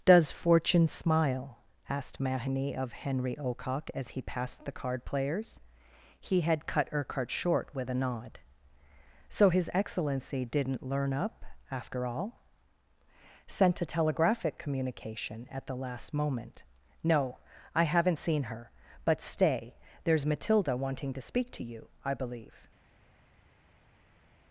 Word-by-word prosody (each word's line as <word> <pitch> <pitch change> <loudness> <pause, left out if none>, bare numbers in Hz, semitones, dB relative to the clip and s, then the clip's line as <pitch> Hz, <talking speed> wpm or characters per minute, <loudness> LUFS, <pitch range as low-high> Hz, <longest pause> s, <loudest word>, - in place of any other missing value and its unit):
"Does 175 -5 +10
fortune 170 0 +6
smile?" 140 -7 +1 0.3
asked 140 -1 -4
Mahony 135 +1 -1
of 130 -2 -3
Henry 130 -1 -2
Ocock 130 +1 -4
as 135 -2 -5
he 130 - -5
passed 125 0 -5
the 140 - -4
card 125 -2 -5
players: 145 +11 -2 0.6
he 185 -2 +2
had 160 -2 +1
cut 150 -3 +1
Urquhart 135 -4 -2
short 175 -4 +1
with 130 -2 -3
a 130 - -2
nod. 125 - -3 0.9
"So 200 -3 +6
his 180 -1 +2
Excellency 145 -8 0
didn't 135 +1 -1
learn 135 +1 -1
up, 185 +11 -3 0.2
after 125 -1 -4
all?" 175 - -5 1.0
"Sent 180 -3 +3
a 175 - 0
telegraphic 165 +7 +2
communication 125 -5 -5
at 135 0 -8
the 130 - -4
last 125 +2 -6
moment. 145 -6 -2 0.4
No, 145 -6 +3 0.4
I 165 - +6
haven't 170 0 +3
seen 150 -2 +1
her. 115 -1 -9 0.3
But - - +3
stay, - - +2 0.3
there's 160 -3 +4
Matilda 150 - +3
wanting 135 +1 -3
to 135 - -7
speak 250 - 0
to - - -6
you, 115 -1 -11 0.2
I 140 - +1
believe." 120 -4 -8
140 Hz, 130 wpm, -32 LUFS, 130-165 Hz, 1.0 s, Does